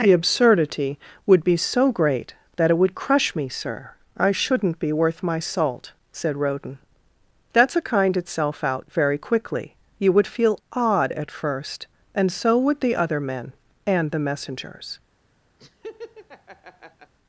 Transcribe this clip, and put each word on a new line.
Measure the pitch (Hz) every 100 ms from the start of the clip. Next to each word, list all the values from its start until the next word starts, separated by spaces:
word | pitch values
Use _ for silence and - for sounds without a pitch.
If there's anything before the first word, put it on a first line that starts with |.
"The | 214
absurdity | 180 - - 240 196 151 - 139 143 - - -
would | 185
be | 180
so | 170 - 247 269
great | 214 151 131 - - _
that | - 160
it | 170
would | 185
crush | - - 277 -
me, | 160 131
sir. | - 139 113 123 - _ -
I | 190
shouldn't | 196 - 247 190 165
be | 151
worth | 151 165 165
my | 175 160
salt," | - - 151 123 - _ _
said | - 160 143
Roden. | 143 139 - 139 _ _ _ _ _ _ _
"That's | 233 262
a | 339
kind | - 214 190 185
itself | 170 - 151 -
out | 143 131 -
very | - 143 147
quickly. | - 226 - 139 - _ _ _
You | 190
would | 185 202
feel | - 226 202 _
odd | 254 233 196 131
at | - 151
first, | - 151 135 147 - - _ _
and | - 190
so | - 226 233
would | 269 294
the | 254
other | - 170 147
men, | 139 131 131 - _ _ -
and | 185 156
the | 160
messengers. | 143 139 - 131 - - - - _ _ _ _ _ _ - _ 453 453 466 440 370 285 - - 175 _ 160 _ 147 _